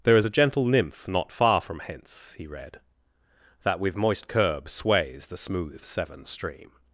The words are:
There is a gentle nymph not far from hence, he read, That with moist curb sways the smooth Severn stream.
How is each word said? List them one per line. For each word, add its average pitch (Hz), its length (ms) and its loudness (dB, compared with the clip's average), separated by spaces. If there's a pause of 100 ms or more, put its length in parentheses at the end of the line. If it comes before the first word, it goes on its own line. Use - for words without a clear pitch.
There 113 140 8
is 107 80 4
a 110 60 0
gentle 139 360 2
nymph 117 420 0
not 92 240 -2
far 110 280 4
from 80 200 -8
hence, - 580 -14
he 80 100 -12
read, 71 320 -14 (840)
That 92 160 0
with 95 160 0
moist 104 320 0
curb 85 420 0
sways 76 580 0
the 90 100 -12
smooth 87 460 -6
Severn - 420 -8
stream. - 460 -10 (220)